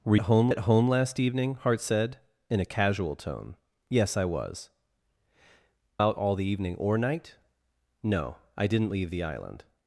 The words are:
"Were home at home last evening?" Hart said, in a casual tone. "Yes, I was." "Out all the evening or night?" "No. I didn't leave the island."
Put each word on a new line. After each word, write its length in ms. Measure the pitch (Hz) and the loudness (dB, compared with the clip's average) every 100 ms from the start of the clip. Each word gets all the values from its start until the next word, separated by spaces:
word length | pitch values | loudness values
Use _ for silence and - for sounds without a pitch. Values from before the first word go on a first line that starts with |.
"Were 120 | 117 107 | 4 2
home 280 | 98 113 120 | 6 4 4
at 100 | - | 0
home 280 | 92 113 123 | 4 4 4
last 320 | 127 131 - | 2 0 0
evening?" 360 | 127 127 131 131 | -2 0 -4 -2
Hart 260 | 123 113 | 0 0
said, 380 | - 107 113 131 _ _ _ | 2 0 0 -6 _ _ _
in 100 | 107 | -2
a 60 | 90 | 0
casual 500 | - 101 101 85 71 | 0 0 0 -4 -6
tone. 400 | - 60 52 - _ _ _ | -8 -10 -12 -18 _ _ _
"Yes, 260 | 123 101 107 | 0 2 0
I 100 | 92 | -2
was." 440 | 80 50 90 - _ _ _ _ _ _ _ _ _ _ _ _ - | -4 -6 -10 -16 _ _ _ _ _ _ _ _ _ _ _ _ 0
"Out 180 | 107 - | 0 2
all 200 | 101 98 | -2 0
the 100 | 98 | -2
evening 300 | 101 92 87 | -2 -4 -2
or 200 | 101 110 | 0 0
night?" 400 | 123 160 - _ _ _ _ _ _ _ | 0 -4 -10 _ _ _ _ _ _ _
"No. 340 | 110 95 64 - _ - | -2 0 -2 -12 _ -4
I 100 | 104 | 0
didn't 260 | 110 107 | 0 0
leave 200 | 98 87 | -2 -4
the 120 | 87 | -4
island." 420 | 82 62 50 50 - _ | -6 -8 -10 -16 -20 _